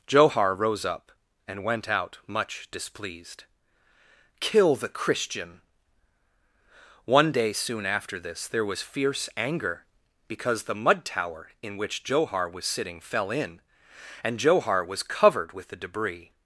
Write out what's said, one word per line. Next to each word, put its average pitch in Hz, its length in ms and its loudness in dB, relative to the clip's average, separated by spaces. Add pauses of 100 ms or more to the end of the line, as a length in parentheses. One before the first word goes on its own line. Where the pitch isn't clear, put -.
Johar 117 500 6
rose 104 280 0
up 87 260 -4 (360)
and 98 160 -10
went 110 240 -2
out 98 380 -2
much - 460 -6
displeased. 90 720 -12 (960)
"Kill 185 360 6
the 117 140 -6
Christian!" 90 720 -4 (1400)
One 147 260 6
day 113 220 2
soon 110 320 -4
after 98 340 -2
this 85 280 -10
there 110 180 0
was 95 160 -4
fierce - 560 -2
anger 110 480 -4 (420)
because 113 360 -2
the 107 120 -4
mud 147 300 2
tower 85 460 -6 (100)
in 101 160 -10
which 101 260 -4
Johar 110 480 0
was 87 140 -10
sitting 87 340 -6
fell 101 320 -4
in, 110 300 -4 (640)
and 117 160 -2
Johar 117 460 4
was 92 180 -6
covered 117 500 4
with 92 140 -12
the - 80 -12
debris. 92 560 -6 (140)